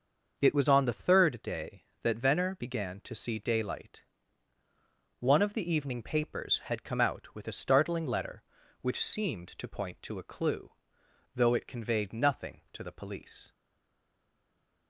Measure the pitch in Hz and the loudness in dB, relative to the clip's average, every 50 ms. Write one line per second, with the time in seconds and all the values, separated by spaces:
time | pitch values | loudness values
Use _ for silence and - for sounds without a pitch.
0 | _ _ _ _ _ _ _ _ 139 135 - 143 131 143 139 139 135 123 110 - | _ _ _ _ _ _ _ _ 2 4 4 4 4 6 4 6 4 2 -2 -2
1 | - - 180 190 180 156 120 113 - 107 90 80 78 82 - - _ _ _ _ | 2 4 6 6 6 4 0 -4 -6 -6 -4 -4 -6 -8 -10 -16 _ _ _ _
2 | - 117 110 117 123 135 147 175 185 185 190 _ - 123 123 113 98 92 92 98 | 0 0 0 2 2 2 2 2 0 -4 -4 _ -8 -4 -4 -4 -4 -4 -6 -10
3 | _ - 117 - - - 113 107 - - 113 110 107 98 76 - - - - - | _ -4 -2 -2 0 0 -2 -2 0 0 0 0 0 -2 -4 -6 -8 -18 -20 -20
4 | _ _ _ _ _ _ _ _ _ _ _ _ _ _ _ _ _ _ _ _ | _ _ _ _ _ _ _ _ _ _ _ _ _ _ _ _ _ _ _ _
5 | _ _ _ _ 123 127 139 170 202 202 208 226 - 170 170 151 135 139 123 120 | _ _ _ _ 4 4 6 6 4 2 0 -4 -2 0 0 0 0 -2 -6 -6
6 | - - - 156 151 - - - - - - - - - 120 117 _ - 131 123 | -6 -2 -2 -2 -2 -2 -8 -8 -2 -2 -2 -2 0 -4 -4 -4 _ -4 0 2
7 | 120 98 69 - - - _ 110 - 113 - - - - 135 139 151 - 170 165 | 2 0 0 -4 -12 -14 _ -10 -6 -2 -2 -2 2 4 4 4 4 2 -2 -2
8 | 165 139 113 95 87 - - - _ _ _ _ _ _ _ _ - 127 120 - | -2 -2 -2 -2 -2 -6 -10 -14 _ _ _ _ _ _ _ _ -4 -2 0 2
9 | - - - 214 214 180 113 87 87 - - - - 117 - - 98 92 87 _ | 2 2 2 0 0 -2 -4 -4 -8 -12 -10 -10 -10 -8 -6 -6 -6 -6 -6 _
10 | - - 113 95 - - - - 160 156 110 - - - _ _ _ _ _ _ | -10 -8 -6 -8 -8 -10 -8 -2 -2 -2 -2 -2 -8 -14 _ _ _ _ _ _
11 | _ _ _ _ _ _ _ 120 120 120 120 113 - - - 120 113 117 113 110 | _ _ _ _ _ _ _ 4 4 4 4 2 -2 -4 -10 -6 -2 0 0 0
12 | 107 95 - 110 139 143 139 - - 73 73 - _ _ - - 95 87 - - | 0 -2 -2 2 2 2 2 0 -8 -10 -10 -14 _ _ -14 -10 -10 -10 -8 -10
13 | 101 98 104 78 - - - - - - _ _ _ _ _ _ _ _ _ _ | -8 -8 -8 -8 -6 -6 -8 -8 -8 -10 _ _ _ _ _ _ _ _ _ _
14 | _ _ _ _ _ _ _ _ _ _ _ _ _ _ _ _ _ | _ _ _ _ _ _ _ _ _ _ _ _ _ _ _ _ _